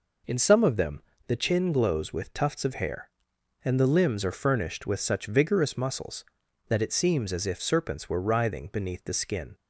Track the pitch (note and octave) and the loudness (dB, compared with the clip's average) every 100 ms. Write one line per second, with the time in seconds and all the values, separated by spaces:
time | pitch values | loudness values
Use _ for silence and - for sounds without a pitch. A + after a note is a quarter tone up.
0 | _ _ - B2 - G#3+ G#3 G#2 D#2+ D2 | _ _ -6 -2 6 6 6 2 -2 -4
1 | _ _ - A#2+ - F3 F#3 C#3 A2 D#2 | _ _ -6 -4 0 0 2 2 2 0
2 | D#2+ D#2+ - - D3 - C3+ C3 D#2+ - | -2 -6 -6 -2 -2 0 -6 -2 -6 -6
3 | - _ _ _ _ _ C3 C3 C3 D#3+ | -12 _ _ _ _ _ -2 2 4 4
4 | F3 G#2 F#2 - C#3 B2+ E2+ - - G2+ | 2 0 -4 -2 0 0 -2 -6 -4 -4
5 | - G#2 - A2 E3 G3+ C#3+ - C3 - | -2 -2 0 0 2 0 0 -2 -6 -6
6 | - - - _ _ _ _ A2 A2 - | -10 -12 -18 _ _ _ _ 0 0 0
7 | F3 D#3 G2+ F2+ G2 F2 - E3 - D2+ | 2 2 0 -2 -2 -4 0 0 0 -8
8 | - F2 G2 A2+ A#2 C#2 D2 G#2+ F#2 F2+ | -4 -2 2 2 0 -4 -6 -4 -4 -6
9 | - - - F#2 C2+ - | -6 -6 -4 -6 -6 -14